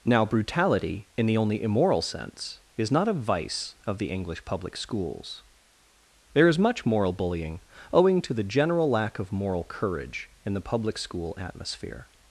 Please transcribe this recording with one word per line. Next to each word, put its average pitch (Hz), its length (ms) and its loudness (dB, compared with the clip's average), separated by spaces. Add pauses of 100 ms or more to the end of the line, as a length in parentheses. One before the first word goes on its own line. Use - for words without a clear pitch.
Now 117 220 6
brutality, 110 880 0
in 113 120 2
the 110 100 2
only 107 240 0
immoral 113 400 2
sense, - 600 -10 (140)
is 110 160 -2
not 165 160 4
a 226 60 0
vice 107 640 -2 (100)
of 104 140 -4
the 98 100 -2
English 85 360 -6
public 90 300 -6
schools. - 680 -6 (920)
There 156 140 8
is 160 100 4
much 226 280 0
moral 104 280 2
bullying, 87 480 -4 (320)
owing 185 300 6
to - 100 -4
the 110 100 0
general 151 460 2
lack 110 300 0
of 98 120 -6
moral 95 320 0
courage - 640 -6 (160)
in 101 80 -2
the 98 80 -2
public 110 360 -2
school - 400 -6
atmosphere. - 720 -10 (240)